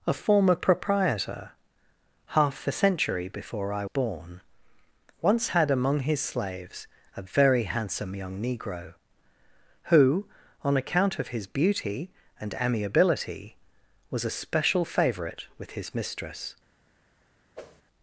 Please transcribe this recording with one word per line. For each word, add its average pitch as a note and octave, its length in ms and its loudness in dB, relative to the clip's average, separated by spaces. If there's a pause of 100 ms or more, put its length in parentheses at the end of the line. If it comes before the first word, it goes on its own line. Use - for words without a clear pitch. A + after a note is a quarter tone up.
A F3+ 60 2
former G3 420 4
proprietor, F3 960 0 (760)
half C#3+ 380 2
a C#3 40 0
century A2+ 560 0
before G2+ 440 -6
I G2+ 140 -4
born, F#2+ 560 -4 (800)
once A3+ 300 2
had D#3 240 2
among C3+ 280 2
his C#3 200 0
slaves F#2+ 680 -6 (300)
a G2 60 -8
very B2+ 420 4
handsome G2 500 -4
young F#2+ 260 -6
negro, G2 540 -6 (920)
who, D3+ 420 6 (360)
on C#3+ 140 2
account F#3 420 2
of B2+ 100 -4
his G#2+ 200 -4
beauty C#3+ 640 -2 (280)
and G#2+ 140 -4
amiability, A2+ 1000 0 (520)
was A#2 160 -2
a A#2 60 0
special - 540 -2
favourite G2+ 600 -2 (120)
with - 140 -12
his - 220 -8
mistress. - 600 -8 (1500)